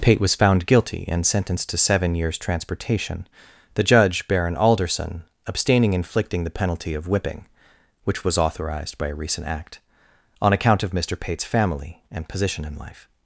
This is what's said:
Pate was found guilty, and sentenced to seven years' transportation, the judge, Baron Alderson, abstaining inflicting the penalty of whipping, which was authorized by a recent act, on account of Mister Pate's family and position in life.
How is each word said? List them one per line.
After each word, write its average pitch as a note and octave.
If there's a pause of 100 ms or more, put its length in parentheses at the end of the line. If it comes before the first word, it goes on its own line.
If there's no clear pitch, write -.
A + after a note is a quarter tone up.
Pate -
was G2
found F#2+
guilty, F2
and E2+
sentenced -
to -
seven F2+
years' E2
transportation, - (480)
the G#2
judge, G2+
Baron F2
Alderson, E2+ (220)
abstaining A#2+
inflicting F2+
the E2+
penalty E2+
of D#2
whipping, - (580)
which -
was F2
authorized D#2
by D2+
a C#2+
recent D#2
act, D#2 (640)
on G#2
account G#2
of F#2
Mister F2+
Pate's -
family E2 (100)
and E2
position F#2
in D2
life. - (140)